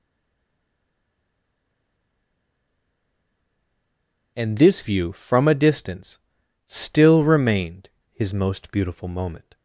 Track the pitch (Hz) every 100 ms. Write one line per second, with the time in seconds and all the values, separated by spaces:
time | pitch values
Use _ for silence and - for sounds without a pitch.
0 | _ _ _ _ _ _ _ _ _ _
1 | _ _ _ _ _ _ _ _ _ _
2 | _ _ _ _ _ _ _ _ _ _
3 | _ _ _ _ _ _ _ _ _ _
4 | _ _ _ - 113 107 165 190 - 95
5 | 85 - - 123 147 143 151 147 - 90
6 | - - _ _ _ _ _ - - 151
7 | 156 160 147 156 123 101 85 92 - _
8 | _ _ 104 98 95 95 - 101 90 -
9 | 90 87 92 78 _ _